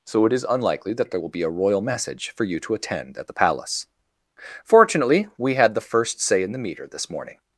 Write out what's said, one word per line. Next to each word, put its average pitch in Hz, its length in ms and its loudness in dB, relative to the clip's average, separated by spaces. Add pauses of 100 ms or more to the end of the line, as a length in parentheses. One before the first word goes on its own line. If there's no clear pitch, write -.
So 110 200 2
it 113 80 2
is 127 160 -4
unlikely 101 440 -2
that - 180 -4
there 92 80 -4
will 82 100 -8
be 87 140 -6
a 80 60 -2
royal 98 320 0
message 107 540 -8
for - 80 -4
you 92 180 -4
to - 120 -4
attend 71 440 -8
at - 120 -14
the - 60 -18
palace. - 540 -2 (800)
Fortunately 202 640 6 (100)
we 131 180 -2
had 113 200 4
the 110 60 0
first - 400 -2
say 95 220 2
in 98 100 -4
the 131 60 -8
meter 80 280 -8
this - 220 -12
morning. 69 300 -12 (180)